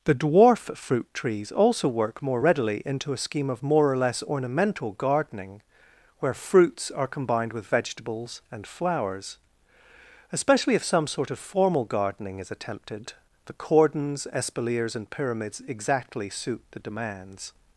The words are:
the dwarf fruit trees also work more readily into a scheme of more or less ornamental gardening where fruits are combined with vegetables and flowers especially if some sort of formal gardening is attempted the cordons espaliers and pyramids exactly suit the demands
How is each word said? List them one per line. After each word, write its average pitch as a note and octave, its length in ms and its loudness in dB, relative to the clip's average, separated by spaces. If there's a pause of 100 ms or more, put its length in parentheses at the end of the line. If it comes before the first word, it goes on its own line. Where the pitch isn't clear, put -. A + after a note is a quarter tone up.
the D3+ 100 4
dwarf F3 600 6
fruit - 380 0
trees G#2 380 -6
also A3+ 360 4
work A2+ 360 0
more B2+ 180 -2
readily A#2+ 460 2
into C#3 260 -4
a B2+ 60 -4
scheme C#3 320 -4
of B2+ 120 -6
more D3 300 4
or C3 60 0
less B2+ 260 0
ornamental C#3 720 -2
gardening G#2+ 680 -2 (600)
where C3 140 -2
fruits - 580 4
are C#3+ 160 -2
combined A#2 440 -2
with A2 140 -8
vegetables A#2 760 -4 (100)
and A2 120 -12
flowers A2 760 -4 (920)
especially C4 440 4
if - 80 0
some D#3 240 2
sort C#3 240 -4
of A#2+ 80 -6
formal F#3 440 2
gardening G2 540 -2
is F#2+ 140 -10
attempted - 600 -12 (320)
the - 80 -16
cordons D3 760 2
espaliers A#2+ 640 -4
and G#2+ 160 -8
pyramids A2+ 560 -6
exactly A#2 640 -4
suit - 300 -6 (100)
the G2+ 100 -14
demands G2 760 -10 (220)